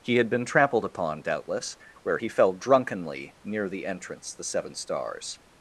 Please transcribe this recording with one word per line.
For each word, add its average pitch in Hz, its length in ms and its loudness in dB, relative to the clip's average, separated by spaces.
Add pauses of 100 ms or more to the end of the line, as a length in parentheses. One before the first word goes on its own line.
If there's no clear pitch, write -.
He 123 140 0
had 120 140 4
been 123 160 0
trampled 139 380 4
upon, 80 380 -4
doubtless, 80 560 -4 (260)
where 85 140 0
he 110 140 -2
fell 104 260 6
drunkenly, 92 920 0
near 104 260 -4
the 90 180 -8
entrance - 480 -10
the 90 80 -14
Seven 87 320 -6
Stars. - 640 -8 (220)